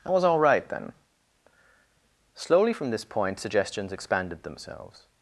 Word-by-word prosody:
I 175 - -5
was 185 0 +3
all 165 -3 +5
right, 155 - +4
then. - - -9 1.4
Slowly, 225 +4 +3
from 145 - -4
this 110 0 -4
point, 95 -3 -4
suggestions 100 -2 -2
expanded 90 -3 -4
themselves. - - -15
110 Hz, 140 wpm, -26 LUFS, -, 1.4 s, all